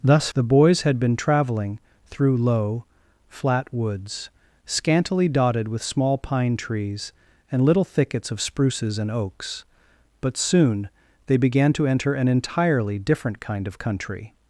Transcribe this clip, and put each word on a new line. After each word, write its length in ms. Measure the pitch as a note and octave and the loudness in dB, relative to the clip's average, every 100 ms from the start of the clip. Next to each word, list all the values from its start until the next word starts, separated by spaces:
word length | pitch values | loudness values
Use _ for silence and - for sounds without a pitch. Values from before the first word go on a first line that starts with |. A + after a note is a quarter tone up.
Thus 260 | C3 D3+ - | 6 4 2
the 100 | C3+ | -2
boys 380 | A#2+ C3+ D#3+ F3+ | 4 6 6 4
had 180 | D3+ B2+ | 0 0
been 160 | A#2+ A#2 | 0 0
traveling 640 | - D3 C3 A2 G2+ G#2 _ _ _ | 2 0 0 -2 -4 -8 _ _ _
through 260 | - C#3 B2+ | 0 2 2
low, 480 | A#2+ A#2 G#2 A2+ - _ _ _ _ | 2 0 -2 -4 -10 _ _ _ _
flat 440 | - C#3 B2+ - | -6 -2 -2 -2
woods, 580 | A#2+ A2 G2 G2+ - - _ _ _ - | -4 -4 -4 -8 -14 -14 _ _ _ -8
scantily 640 | - - D#3+ E3+ F#3 F3+ | -4 2 2 2 0 0
dotted 400 | C3+ B2 A#2 G#2+ | 2 2 0 -4
with 140 | A2+ | -6
small 360 | - - C3+ C3+ | -4 -2 0 -2
pine 380 | - C3+ B2 A#2 | -2 -2 0 -2
trees 560 | - A2 G2+ G#2 - _ _ _ _ | -4 -6 -4 -8 -12 _ _ _ _
and 120 | B2+ | 2
little 220 | C3+ F3+ | 4 4
thickets 460 | F3+ - C#3 A#2+ - | 2 0 0 -2 -6
of 100 | A2 | -8
spruces 580 | - - C3+ - A2+ G#2 | -6 0 0 0 -4 -4
and 120 | G#2+ | -4
oaks, 540 | A#2 G2 _ - - - _ _ _ _ _ | -4 -6 _ -12 -12 -16 _ _ _ _ _
but 160 | C3+ - | -6 -4
soon 520 | - F3+ C#3+ G#2 G2+ _ _ _ - | 0 4 4 2 -6 _ _ _ 0
they 100 | C3+ | 2
began 360 | B2+ C3+ C#3+ | 4 4 2
to 140 | D3 C#3+ | 2 0
enter 280 | C3 C#3+ | 0 0
an 140 | C#3 B2+ | 0 2
entirely 720 | B2+ - - E3+ C#3 G#2 G2+ | 2 0 -2 0 0 -2 -4
different 420 | G2 D3+ B2 G2 | -2 -2 -2 -8
kind 260 | - G2+ G2 | -8 -6 -6
of 140 | - | -6
country. 560 | - G2+ - F#2 G#2+ _ | -6 -6 -6 -12 -14 _